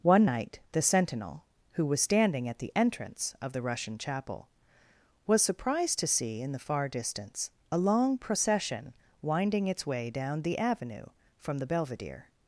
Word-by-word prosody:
"One 185 +5 +8
night 120 - 0
the 160 - +1
sentinel, 155 - +2 0.3
who 165 - 0
was 145 -1 +1
standing 205 - +4
at 120 0 -7
the - - -8
entrance 230 +3 0
of 135 - -6
the 130 - -4
Russian 120 -3 -4
chapel, 135 +1 -7 0.8
was 215 0 +7
surprised 265 - +1
to 165 - +1
see, 115 -5 +2
in 135 +2 -5
the 135 - -6
far 145 +1 -2
distance, 115 -5 -5 0.2
a 165 - 0
long 230 +9 +3
procession 210 - 0 0.3
winding 195 +6 +1
its 185 -2 -2
way 120 -5 -3
down 135 +5 -4
the 170 +1 -1
avenue 215 - -3 0.3
from 150 - -6
the 135 -1 -4
Belvedere. 160 -8 -5
155 Hz, 165 wpm, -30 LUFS, 125-205 Hz, 0.8 s, One